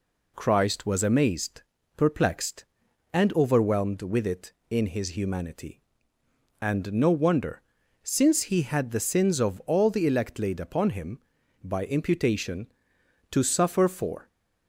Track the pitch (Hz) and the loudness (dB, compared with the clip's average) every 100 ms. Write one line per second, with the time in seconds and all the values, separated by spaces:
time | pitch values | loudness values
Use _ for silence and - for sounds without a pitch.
0 | _ _ _ - - 101 101 - - 95 | _ _ _ -6 2 4 2 0 -2 0
1 | 104 127 139 82 - - _ _ _ - | 2 2 2 -2 -8 -12 _ _ _ 0
2 | 151 - 120 - - - _ _ _ _ | 0 2 -2 0 -10 -12 _ _ _ _
3 | _ 165 202 196 131 127 104 101 98 98 | _ 0 2 2 4 4 4 2 0 -4
4 | 95 113 104 90 - _ _ 117 104 101 | -4 -2 -2 -6 -10 _ _ -2 -2 -4
5 | 92 85 98 92 82 - 78 - _ _ | -6 -4 -4 -4 -6 -10 -16 -16 _ _
6 | _ _ _ _ _ _ 107 101 98 104 | _ _ _ _ _ _ -2 -2 -2 0
7 | 160 160 160 165 80 - _ _ _ _ | 2 2 2 2 -2 -10 _ _ _ _
8 | - - 285 302 - 190 143 151 127 110 | -8 2 4 4 0 -2 0 -2 -2 -4
9 | - 180 190 151 110 95 - 170 214 208 | 0 2 2 2 0 -2 -2 2 2 2
10 | 160 123 113 - 101 87 85 156 202 98 | 2 0 -2 -4 -4 -4 -4 0 0 -2
11 | 82 127 _ _ _ _ 92 95 95 143 | -8 -12 _ _ _ _ -6 -4 -2 -2
12 | - 175 127 104 - 90 113 _ _ _ | 0 0 2 0 -4 -10 -12 _ _ _
13 | _ _ _ 139 - - 175 - 185 185 | _ _ _ 0 0 0 0 2 0 0
14 | 90 - - _ _ _ | -8 -8 -16 _ _ _